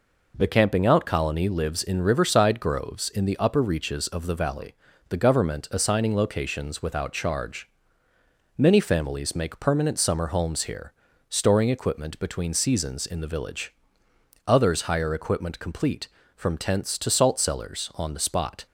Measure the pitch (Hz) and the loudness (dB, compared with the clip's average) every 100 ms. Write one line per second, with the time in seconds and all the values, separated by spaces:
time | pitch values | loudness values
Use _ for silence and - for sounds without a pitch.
0 | _ _ _ - - 113 104 92 101 165 | _ _ _ -2 4 6 4 4 4 4
1 | - 85 78 78 95 87 78 80 - 92 | 4 0 0 0 0 0 -2 -4 -2 0
2 | 90 123 180 117 107 110 82 69 - - | 2 2 4 4 4 2 -2 -2 -6 -8
3 | - 104 98 95 113 147 117 80 - 73 | -6 0 0 2 0 2 0 -2 -4 -6
4 | - 87 85 82 78 69 - _ _ _ | -6 -6 -4 -2 -2 -4 -14 _ _ _
5 | _ 90 120 135 85 73 - 98 - 107 | _ 2 4 4 2 -2 -6 -2 0 2
6 | 113 104 107 - 69 - 73 73 85 76 | 2 2 0 -2 -6 -6 -8 -6 -6 -4
7 | 69 - 87 73 62 - - _ _ _ | -6 -4 -4 -4 -6 -12 -18 _ _ _
8 | _ _ _ _ _ - 147 208 - 82 | _ _ _ _ _ 4 6 6 6 0
9 | 73 69 71 87 80 - - 147 151 - | 2 -4 -4 -4 -6 -2 0 2 0 0
10 | - 82 82 87 82 78 - 50 50 _ | 0 0 0 0 0 -2 -6 -8 -14 _
11 | _ _ _ - 107 104 113 127 - 73 | _ _ _ 0 4 4 4 0 -2 -4
12 | 78 - 92 - 85 82 - 117 73 65 | -8 -6 -6 -4 -2 0 0 0 -2 -6
13 | - 85 76 80 53 - - _ _ _ | -8 -6 -4 -4 -6 -10 -12 _ _ _
14 | _ _ _ _ - 131 104 80 - 82 | _ _ _ _ 2 4 4 0 -2 -2
15 | 80 78 - 95 87 - 87 - 151 - | 0 -4 -2 -2 -4 -8 -10 -4 -2 -2
16 | - _ _ _ 95 80 - 95 - - | -10 _ _ _ -4 -2 -2 -2 -2 -6
17 | - - 127 - - 67 55 - - - | -2 4 4 4 -2 -2 -8 -10 -10 -6
18 | 80 71 - 92 69 - - | -6 -4 -2 -2 -4 -8 -20